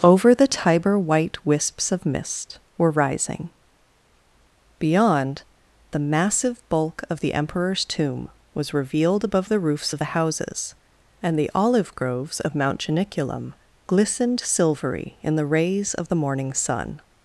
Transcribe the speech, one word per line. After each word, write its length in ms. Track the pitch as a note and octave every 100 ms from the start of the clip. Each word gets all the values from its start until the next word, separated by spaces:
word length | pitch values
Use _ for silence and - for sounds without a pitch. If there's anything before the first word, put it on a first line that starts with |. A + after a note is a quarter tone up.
Over 300 | F3 F#3+ A#3
the 140 | B3 C#4
Tiber 500 | - F3+ E3+ F#3+ G3+
white 400 | E3 D#3 E3 -
wisps 460 | - D3 - - -
of 160 | F#3 D#3+
mist 500 | B2+ - - - - _
were 140 | - E3+
rising. 600 | D#3 C#3 - - - E3+ _ _ _ _ _ _ _ _ _ _ _ _ _
Beyond, 640 | D#3 F3 A3+ D3 C3 C#3+ - _ _ _ _
the 80 | D3
massive 680 | D3 D#3 G3 - B3 A#3+ _
bulk 340 | D#3+ D#3 - -
of 120 | E3
the 160 | D3
Emperor's 500 | - D3+ F3+ F3+ F#3+
Tomb 460 | - - D3 B2 B2 _ _
was 180 | - D3
revealed 500 | D3 C3+ D3+ D#3+ G3+
above 240 | G3+ G3 F#3
the 120 | G#3+
roofs 340 | D#3+ D3 -
of 80 | D3
the 160 | D3
houses, 600 | E3+ D#3+ D3+ - - - - _ _ _ _
and 160 | F3+ D#3
the 120 | D3
olive 420 | F#3+ A3 B3 E3+ -
groves 440 | B2+ B2 D3 -
of 140 | D#3
Mount 260 | D3 C#3 -
Janiculum 760 | - D#3 G3+ - C3 B2 B2 - _ _ -
glistened 540 | F#3 G#3+ - B3 B3
silvery 760 | - - E3 D3 C3+ - - -
in 140 | D#3 D#3
the 100 | D3
rays 480 | D#3 E3+ G3 G3+
of 160 | - E3+
the 60 | E3+
morning 360 | C#3+ C3+ C3+
sun. 480 | C3 - A#2+ A1+ D3 _ _